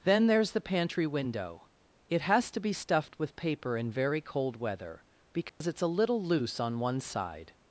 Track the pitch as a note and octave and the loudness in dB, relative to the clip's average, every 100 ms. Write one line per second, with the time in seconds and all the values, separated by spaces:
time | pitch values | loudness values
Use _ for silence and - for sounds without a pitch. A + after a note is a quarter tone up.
0 | F#3 G#3 A3+ A3 G#3+ - - F#3 E3+ - | 4 6 6 6 4 -2 0 0 0 0
1 | D#3 C#3+ B2+ A2+ F2+ E2+ - _ _ _ | 0 0 -2 -4 -6 -10 -20 _ _ _
2 | _ E3+ F3 G#3+ - A3 G#3 G3 - D#3+ | _ -2 4 2 4 -4 -4 -4 2 0
3 | - - D#3 - E3+ C#3+ B2+ A#2 A#2 A2+ | 0 -6 -6 -4 -4 -2 -2 -2 -2 0
4 | C3+ D#3 - C#3+ C3 A#2 A2+ F#2+ F2 E2 | 0 -2 -4 -2 -2 -2 -6 -4 -8 -14
5 | _ _ _ - - _ E3 D#3 F3 F3 | _ _ _ -6 -6 _ -6 -2 -2 2
6 | A3 A#3+ F3 E3 A#2 - A#2 A#2 B2 C3 | 2 0 2 2 2 -2 -2 0 -2 -2
7 | - A2 F2+ D#2 D#2+ _ _ | -4 -6 -6 -8 -16 _ _